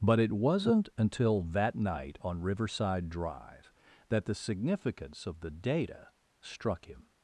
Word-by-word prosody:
"But 115 Hz, +2 st, +7 dB
it 110 Hz, -2 st, +5 dB
wasn't 195 Hz, -, +4 dB
until 110 Hz, -1 st, +3 dB
that 100 Hz, +7 st, +1 dB
night 75 Hz, -9 st, -3 dB
on 90 Hz, -2 st, -4 dB
Riverside 95 Hz, -3 st, -1 dB
Drive 85 Hz, -4 st, -8 dB, 0.4 s
that 110 Hz, -1 st, +1 dB
the 105 Hz, -, -1 dB
significance 110 Hz, -, -3 dB
of 85 Hz, -2 st, -8 dB
the 85 Hz, -, -7 dB
data 125 Hz, -, -2 dB, 0.3 s
struck -, -, -4 dB
him. -, -, -19 dB
105 Hz, 140 wpm, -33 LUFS, 85-115 Hz, 0.4 s, But